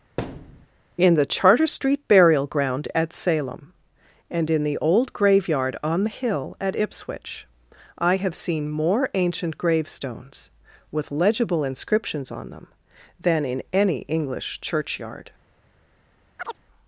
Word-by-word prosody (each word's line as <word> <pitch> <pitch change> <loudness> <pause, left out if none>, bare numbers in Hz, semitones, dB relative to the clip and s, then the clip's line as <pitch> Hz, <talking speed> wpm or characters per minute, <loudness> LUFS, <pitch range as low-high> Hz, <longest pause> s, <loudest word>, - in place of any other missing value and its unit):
In 180 -1 +7
the 150 -3 +4
Charter 195 - +5
Street 280 -1 -1
burial 165 -8 +7
ground 140 -1 -2
at 160 0 0
Salem, 150 -2 -3 0.6
and 165 -2 -2
in 155 -2 +2
the 150 -1 -1
old 205 +12 +2
graveyard 175 -10 +2
on 165 +6 0
the 210 - +1
hill 225 0 -4
at 195 -1 -2
Ipswich, 210 - -5 0.5
I 175 +2 +3
have 190 -2 -3
seen 155 -3 -3
more 180 - 0
ancient 175 -3 -1
gravestones, 140 -6 -3 0.4
with 150 -1 -4
legible 180 - +1
inscriptions 140 - -2
on 60 +1 -9
them, - - -16 0.5
than 165 -4 +2
in 130 0 -3
any 195 -3 +1
English 150 -3 -4
churchyard. - - -5
165 Hz, 120 wpm, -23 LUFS, 150-195 Hz, 0.6 s, In